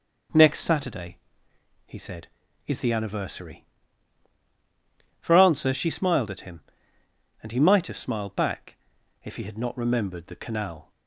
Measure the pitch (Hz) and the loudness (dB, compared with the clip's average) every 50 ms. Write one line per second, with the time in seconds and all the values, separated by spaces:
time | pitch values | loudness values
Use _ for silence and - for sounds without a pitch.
0 | _ _ _ _ _ _ - 156 160 147 - - - - 165 147 - 123 101 90 | _ _ _ _ _ _ 6 8 8 8 6 -2 0 0 0 0 0 -6 -8 -8
1 | 87 90 - _ _ _ _ _ _ _ _ _ _ _ _ _ _ _ - 104 | -10 -10 -14 _ _ _ _ _ _ _ _ _ _ _ _ _ _ _ -14 -12
2 | - - 92 82 80 _ _ _ _ _ _ _ _ - 139 - - 120 117 110 | -10 -10 -10 -10 -12 _ _ _ _ _ _ _ _ -4 -4 0 0 0 2 0
3 | 110 104 101 104 98 90 - - 90 80 80 - _ _ _ _ _ _ _ _ | 0 -2 -4 -4 -6 -6 -8 -12 -12 -12 -14 -16 _ _ _ _ _ _ _ _
4 | _ _ _ _ _ _ _ _ _ _ _ _ _ _ _ _ _ _ _ _ | _ _ _ _ _ _ _ _ _ _ _ _ _ _ _ _ _ _ _ _
5 | _ _ _ _ - - 165 180 190 185 151 - - 175 - - - 165 - - | _ _ _ _ 2 4 6 8 8 6 4 2 0 -2 -2 0 -2 -4 -2 -2
6 | 190 185 175 147 113 98 98 - - 92 85 82 _ _ _ _ _ _ _ _ | 0 0 2 2 0 -2 -6 -10 -10 -14 -14 -14 _ _ _ _ _ _ _ _
7 | _ _ _ _ _ _ _ _ - 110 113 123 143 156 131 95 - - 104 - | _ _ _ _ _ _ _ _ -12 -4 0 4 4 6 4 4 2 -2 -10 -8
8 | - - 113 107 101 98 _ - 165 117 90 - _ - - _ _ _ _ _ | -6 -4 -4 -4 -4 -6 _ -2 -2 -2 -2 -6 _ -20 -20 _ _ _ _ _
9 | _ _ _ _ _ 107 - - 107 101 98 107 120 120 - 127 120 120 120 120 | _ _ _ _ _ -10 -8 -8 -8 -8 -6 -6 -6 -6 -4 -2 -2 0 0 0
10 | 107 95 90 87 85 - 90 - - - 110 107 104 90 82 82 - _ _ _ | 0 -2 -4 -8 -10 -12 -14 -12 -8 -6 -4 -4 -4 -6 -8 -12 -16 _ _ _
11 | _ | _